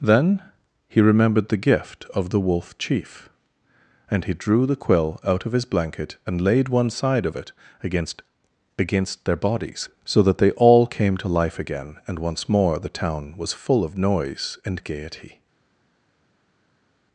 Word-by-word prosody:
Then 155 - +4 0.5
he - - +2
remembered 110 0 +5
the 105 -3 0
gift - - 0
of 95 -2 -2
the 105 - +2
Wolf 90 -3 -2
Chief, - - -4 0.8
and - - -1
he - - -2
drew 115 +5 +2
the 140 +1 0
quill 80 -10 +1
out 95 0 0
of 115 - -4
his 125 0 +1
blanket 85 -9 -4
and 90 -1 -3
laid 125 +8 +3
one 125 -1 +2
side 125 0 0
of - - -6
it - - -10 0.3
against 90 -3 -4 0.6
against 95 +1 -1
their 85 - +1
bodies, 110 +6 -3
so 105 - +4
that 95 -1 +2
they 100 - +6
all 120 0 +8
came 100 -5 0
to 95 - -6
life 85 -2 -1
again, 75 +2 -8
and 95 - -6
once 80 0 -5
more 95 -7 +3
the - - -8
town 75 -1 -6
was - - -4
full - - +1
of 80 +5 -7
noise 95 -8 -2
and 90 -2 -6
gaiety. 75 0 -11
95 Hz, 165 wpm, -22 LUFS, 85-115 Hz, 0.8 s, all